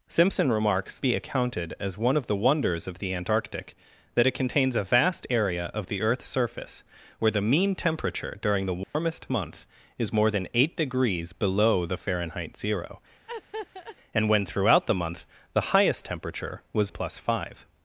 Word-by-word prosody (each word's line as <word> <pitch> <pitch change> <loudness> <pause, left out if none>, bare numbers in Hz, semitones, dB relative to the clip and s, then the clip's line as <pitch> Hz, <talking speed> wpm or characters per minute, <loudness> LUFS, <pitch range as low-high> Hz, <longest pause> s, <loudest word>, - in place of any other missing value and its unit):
Simpson 170 -6 +3
remarks 105 -3 0
be 130 -3 +2
accounted 125 - -2
as 100 -2 -4
one 125 +6 +2
of 135 -5 -1
the 105 - 0
wonders 100 - +1
of 90 -1 -7
the 95 -2 -3
Antarctic 95 +5 -3 0.4
that 120 +1 +5
it 130 - +4
contains 130 0 +1
a 105 - +2
vast 120 - +3
area 100 -8 +1
of 105 -3 -4
the 100 - -3
earth's 115 +4 +1
surface 125 -3 -3 0.3
where 110 -1 +3
the 105 -1 0
mean 165 - +3
temperature 160 - -2
during 100 -2 +1
the 95 - -1
warmest 150 - -4
month 100 -11 -4 0.3
is - - -1
more 110 0 +4
than 100 -4 -2
eight 130 +8 +3
degrees 125 - 0
below 100 0 +2
the 90 +1 -3
Fahrenheit 85 -4 -4
zero, 105 +1 -3 1.1
and 110 -1 +2
when 105 -2 +4
throughout - - +4
the - - +2
month 85 -2 -5 0.3
the - - +2
highest - - +4
temperature - - -6
was 105 -2 +1
plus - - -4
five. - - -4
110 Hz, 170 wpm, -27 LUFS, 95-130 Hz, 1.1 s, that